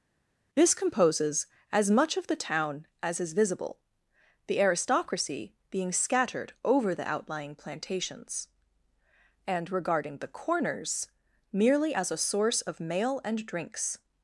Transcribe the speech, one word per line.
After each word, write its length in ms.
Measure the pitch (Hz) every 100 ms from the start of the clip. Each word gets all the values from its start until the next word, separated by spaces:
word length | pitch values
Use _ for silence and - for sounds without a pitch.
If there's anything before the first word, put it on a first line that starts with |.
| _ _ _ _ _
This 200 | - 330
composes 720 | - 370 - 170 151 151 151 - _ _
as 200 | 208 202
much 260 | 214 320 381
of 100 | -
the 100 | 311
town 500 | - 160 156 147 - _
as 180 | 170 175
is 120 | 170
visible, 460 | 160 214 180 - - _ _ _ _ _ _ -
the 140 | 180
aristocracy 960 | 196 175 - 277 - 180 - 139 - _ _
being 220 | 190 185
scattered 600 | 175 - 254 247 135 - -
over 300 | - 277 214
the 140 | 127 123
outlying 460 | 147 - 156 147
plantations, 920 | 147 - 151 - 190 - 139 - - - _ _ _ _ _ _ _ _ _ -
and 240 | 175 170
regarding 480 | 190 170 165 147 143
the 100 | 135
"Corners" 800 | - - 339 190 165 - - - _ _ _ _
merely 420 | 196 226 285 311
as 180 | 202 180
a 80 | 247
source 440 | - 202 220 233
of 180 | - 165
mail 420 | 165 180 240 269
and 220 | 208 220 220
drinks. 520 | 170 151 - - - _ _